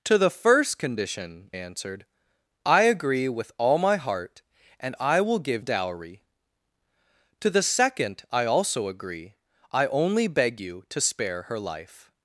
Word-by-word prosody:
"To 215 - +6
the 190 -3 +4
first 240 - +4
condition," 100 - -7
answered, 95 +2 -10 0.6
"I - - +7
agree 140 - +2
with 115 -2 -6
all 125 +6 +3
my 195 +3 +3
heart, 90 - -7 0.4
and 130 0 -6
I 145 +6 +3
will 225 +3 +1
give 130 -9 -4
dowry. 90 -2 -5 1.2
To 215 - +1
the 200 -1 +3
second 250 - +1
I 120 0 +1
also 185 - +1
agree, 95 0 -11 0.4
I - - +2
only 190 +11 +1
beg 120 - 0
you 90 -1 -12
to - - -6
spare 90 0 0
her 115 +2 -7
life." 100 - -12
120 Hz, 145 wpm, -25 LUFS, -, 1.2 s, I